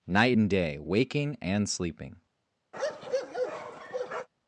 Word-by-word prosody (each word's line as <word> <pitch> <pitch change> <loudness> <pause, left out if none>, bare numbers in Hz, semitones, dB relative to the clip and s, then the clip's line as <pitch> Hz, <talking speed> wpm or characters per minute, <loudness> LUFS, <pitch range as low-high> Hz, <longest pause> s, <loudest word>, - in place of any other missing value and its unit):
"Night 110 +7 +6
and 110 -1 +6
day, 85 -8 +1
waking 130 - +1
and 100 +3 +1
sleeping." 85 -4 -4
100 Hz, 80 wpm, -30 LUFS, 85-125 Hz, -, Night